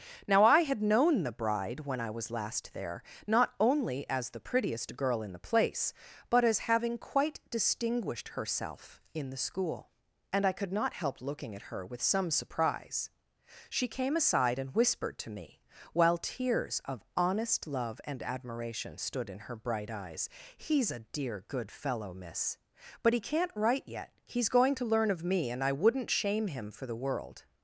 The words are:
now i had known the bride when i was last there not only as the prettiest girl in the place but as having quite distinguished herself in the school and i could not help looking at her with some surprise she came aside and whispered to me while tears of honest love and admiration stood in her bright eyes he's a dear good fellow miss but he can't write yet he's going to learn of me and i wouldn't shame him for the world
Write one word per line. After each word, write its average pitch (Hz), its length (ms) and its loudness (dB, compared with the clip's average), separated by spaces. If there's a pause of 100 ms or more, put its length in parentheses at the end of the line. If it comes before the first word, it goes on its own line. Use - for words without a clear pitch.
(260)
now 196 160 8
i 269 180 10
had 277 200 2
known 220 420 6
the 123 80 0
bride 107 500 0
when 139 180 -2
i 117 100 -2
was 110 220 -6
last 110 420 -4
there 98 300 -6 (240)
not 226 320 4
only 220 500 2
as 131 220 -2
the 117 80 -10
prettiest 160 560 -2
girl 127 260 2
in 101 120 -6
the 87 60 -10
place - 540 2 (360)
but 240 140 6
as 226 260 2
having 233 280 2
quite 302 420 0 (100)
distinguished 226 800 -2
herself - 760 -6 (120)
in 139 160 -4
the 131 80 -8
school 156 540 -4 (400)
and 196 140 2
i 190 60 4
could 185 200 -4
not 220 220 -2
help 147 280 -2
looking 131 320 -4
at 101 100 -8
her 98 220 -6
with 120 160 -8
some 190 280 0
surprise - 800 -2 (580)
she - 200 -2
came 269 280 -2
aside 131 420 2
and 135 180 -6
whispered - 440 2
to - 100 -8
me 95 300 -10 (340)
while 170 240 6
tears 202 680 -2
of 131 180 -6 (120)
honest 196 500 0
love 123 380 -4
and 139 180 -8
admiration 117 760 -6
stood 117 320 -4
in 98 100 -10
her 117 160 -10
bright 110 340 -4
eyes 92 400 -6 (260)
he's 277 360 0
a 120 80 -6
dear 113 480 -6
good 120 220 -4
fellow 110 440 -4
miss 92 440 -8 (440)
but 233 100 6
he 233 80 2
can't 330 340 -2
write 233 320 0
yet 110 280 -8 (100)
he's - 240 -2
going 254 280 4
to 247 100 -4
learn 220 240 4
of 165 140 -2
me 175 260 2
and 123 120 -4
i 139 120 2
wouldn't 220 360 2
shame 208 380 0
him 113 240 -4
for - 140 -8
the 120 100 -4
world 117 480 -4 (200)